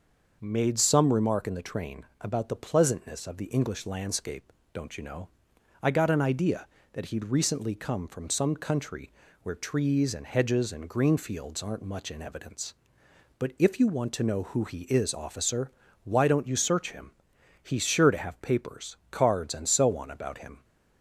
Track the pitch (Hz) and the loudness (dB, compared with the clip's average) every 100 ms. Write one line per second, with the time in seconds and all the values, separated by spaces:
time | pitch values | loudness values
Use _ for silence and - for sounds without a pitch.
0 | _ _ _ _ 104 110 117 117 - 147 | _ _ _ _ -4 2 2 2 4 6
1 | 147 117 110 107 101 90 - 110 78 67 | 6 4 4 0 -2 -8 -6 -8 -8 -12
2 | - _ 104 117 113 104 - 156 156 101 | -18 _ -4 -4 -4 -8 0 4 4 2
3 | - 78 - 90 98 127 117 95 95 95 | -6 -12 -12 -10 -2 0 0 -2 -6 -4
4 | 98 - - 67 _ _ _ - 76 - | -4 -4 -6 -10 _ _ _ -12 -10 -10
5 | 71 73 92 _ _ _ _ _ 139 147 | -10 -10 -12 _ _ _ _ _ 0 2
6 | 160 156 135 131 175 - - _ _ - | 4 4 4 2 2 0 -6 _ _ -10
7 | - 113 104 135 156 143 110 101 - 110 | -4 -4 0 2 2 -2 -4 -4 -4 -4
8 | 85 - 82 - 139 151 - 151 - 71 | -4 -10 -6 0 0 0 0 -2 -2 -12
9 | - _ - _ 92 85 - 147 143 139 | -14 _ -20 _ -8 -8 -4 0 2 2
10 | 139 78 71 127 120 123 117 82 82 117 | 0 -2 0 2 4 2 0 -6 -6 2
11 | 143 156 - 87 73 80 98 110 98 98 | 4 4 0 -8 -8 -8 -6 -6 -6 -8
12 | - 78 80 - - - - - _ _ | -8 -10 -10 -12 -14 -12 -12 -12 _ _
13 | _ _ _ _ 131 - 185 - 240 143 | _ _ _ _ -6 4 2 4 2 2
14 | 120 - 113 98 92 123 110 87 87 131 | -4 0 0 0 -2 -2 -4 -6 0 2
15 | 98 - 76 98 - 120 131 _ _ _ | 2 -4 -8 -4 -2 -2 -4 _ _ _
16 | - 113 147 147 127 127 - 175 - 69 | 0 4 4 2 0 -2 0 0 -2 -14
17 | 65 _ _ _ _ _ - 123 - - | -18 _ _ _ _ _ -4 -2 0 6
18 | 156 101 87 - - 123 - - - - | 6 4 -8 -10 -2 -2 -2 -14 -16 -18
19 | _ - 127 95 78 80 82 - 131 80 | _ 2 4 4 -2 -6 -2 4 4 2
20 | 67 73 69 69 - 64 _ _ _ _ | -8 -10 -10 -10 -14 -18 _ _ _ _